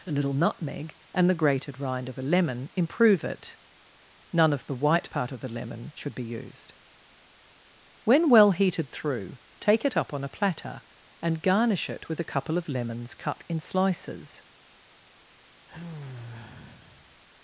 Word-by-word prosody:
A - - -5
little 140 -1 0
nutmeg, 155 +1 -2 0.2
and 180 -1 +4
the 185 - +4
grated 140 -4 0
rind 130 -2 -4
of 130 - -11
a 130 - -6
lemon, 145 -4 +1
improve 195 +2 +4
it - - -7 0.8
none 160 -2 +5
of 135 -3 -4
the 140 - -5
white 150 +6 +2
part 125 +1 -3
of 125 - -10
the 130 - -6
lemon 115 +3 -8
should 145 - -8
be 125 - -5
used. 115 -1 -10 1.3
When 290 +8 +6
well 215 -5 +10
heated 175 -6 +1
through, 125 - -5 0.2
take 215 +2 +3
it 280 -2 0
up - - 0
on 140 -1 -4
a 140 - -5
platter, 195 +2 -3 0.4
and 165 -1 -1
garnish 200 +2 +2
it - - -8
with 160 - -4
a 170 - -4
couple 155 +4 -2
of 175 -3 -4
lemons 120 -2 -5
cut - - -6
in 165 -1 -2
slices. 185 +3 -2
155 Hz, 150 wpm, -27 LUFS, 130-185 Hz, 1.3 s, well